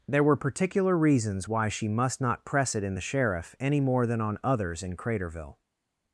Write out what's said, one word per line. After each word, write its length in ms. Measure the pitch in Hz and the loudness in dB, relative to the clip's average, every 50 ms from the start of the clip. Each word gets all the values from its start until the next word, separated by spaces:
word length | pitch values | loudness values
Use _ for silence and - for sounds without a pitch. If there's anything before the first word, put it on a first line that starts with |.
| _ | _
There 160 | - 131 147 143 | 0 2 4 6
were 120 | 151 143 | 4 4
particular 600 | - - 139 - - 190 185 - 202 190 185 185 | 4 2 -4 0 0 -2 0 0 0 2 2 4
reasons 520 | 165 156 151 143 123 110 107 98 95 92 | 4 6 6 4 4 2 0 -4 -4 -4
why 220 | 101 110 110 110 107 | -2 -2 0 0 0
she 200 | - - 113 107 | -2 -2 -2 -2
must 320 | 107 113 127 127 - - | 0 0 0 0 -2 -2
not 240 | 135 120 107 - _ | -2 -2 -2 -2 _
press 300 | - - 143 135 - - | -2 0 0 0 0 -2
it 80 | 110 | -2
in 120 | 98 98 | -2 -2
the 80 | 95 92 | -4 -4
sheriff 560 | - - - 139 127 110 92 85 85 - - _ | -4 -4 0 0 2 2 0 -2 -6 -10 -10 _
any 220 | 123 139 147 143 | -2 0 0 2
more 260 | 139 131 127 127 120 | 2 2 2 2 2
than 140 | 113 120 113 | 0 0 -2
on 180 | 110 107 104 - | -2 -2 -4 -2
others 400 | - 127 135 110 98 85 85 85 | 0 0 0 0 -2 -4 -4 -6
in 140 | 95 90 90 | -6 -8 -8
Craterville. 600 | - - 120 113 101 92 85 80 82 78 71 - _ _ _ _ _ _ _ _ _ _ _ | -6 -4 -4 -4 -2 -4 -6 -8 -10 -12 -14 -18 _ _ _ _ _ _ _ _ _ _ _